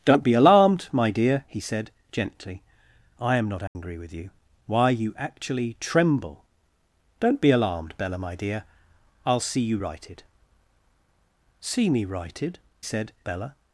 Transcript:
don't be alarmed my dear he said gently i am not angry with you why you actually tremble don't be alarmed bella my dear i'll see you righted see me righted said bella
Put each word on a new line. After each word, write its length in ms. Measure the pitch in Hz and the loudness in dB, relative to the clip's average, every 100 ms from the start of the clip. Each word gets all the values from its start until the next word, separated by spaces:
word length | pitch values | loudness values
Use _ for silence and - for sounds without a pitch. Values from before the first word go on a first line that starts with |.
don't 200 | - 139 | 4 4
be 100 | 127 | 4
alarmed 540 | 117 151 202 196 190 - | 6 8 8 6 4 -2
my 200 | 117 113 | 0 0
dear 340 | 104 120 135 - | 2 2 0 -4
he 120 | 110 | -12
said 320 | - 110 107 _ _ | -6 -6 -6 _ _
gently 520 | - 101 _ 92 92 _ _ _ _ _ _ | -6 -6 _ -14 -14 _ _ _ _ _ _
i 160 | 120 127 | 0 0
am 100 | 107 | 0
not 160 | 95 | -4
angry 340 | 98 90 87 82 | -8 -10 -10 -10
with 120 | 82 | -10
you 200 | 82 95 _ _ _ | -12 -12 _ _ _
why 240 | - 110 127 | -2 2 2
you 240 | 120 110 | 0 -4
actually 600 | - 139 _ - 127 120 113 | -6 -12 _ -8 -6 -6 -8
tremble 680 | - 165 170 139 80 73 _ _ _ _ _ _ _ _ | 0 2 4 2 -2 -14 _ _ _ _ _ _ _ _
don't 220 | 233 285 | 0 4
be 100 | 147 | 4
alarmed 420 | 123 104 85 80 - | 4 2 -2 -10 -8
bella 200 | 95 92 | -6 -6
my 180 | 90 | -8
dear 280 | 90 101 104 - _ _ _ _ _ | -6 -6 -6 -10 _ _ _ _ _
i'll 140 | - 123 | -2 -2
see 220 | - 135 | -2 -4
you 160 | 113 107 | -2 -2
righted 480 | 90 78 - - _ _ _ _ _ _ _ _ _ _ _ _ _ _ | -4 -10 -18 -20 _ _ _ _ _ _ _ _ _ _ _ _ _ _
see 300 | - - 208 | -8 0 2
me 160 | 127 95 | 0 -2
righted 540 | 92 82 - 151 175 _ _ | -6 -8 -8 -8 -8 _ _
said 320 | - 110 110 _ | -8 -6 -6 _
bella 320 | - 87 120 _ _ | -10 -8 -10 _ _